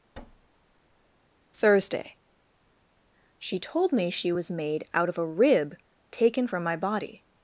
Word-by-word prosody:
Thursday 205 -3 +2 1.2
She - - -5
told 345 0 -1
me 175 -9 +1
she 175 -1 -1
was 175 0 -2
made 155 -3 -4
out 170 +1 +2
of 175 -1 -4
a 165 - -1
rib 160 - +3 0.3
taken 240 +2 +2
from 180 -7 -4
my 170 0 -1
body. 200 +5 -5
180 Hz, 120 wpm, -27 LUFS, 165-230 Hz, 1.2 s, rib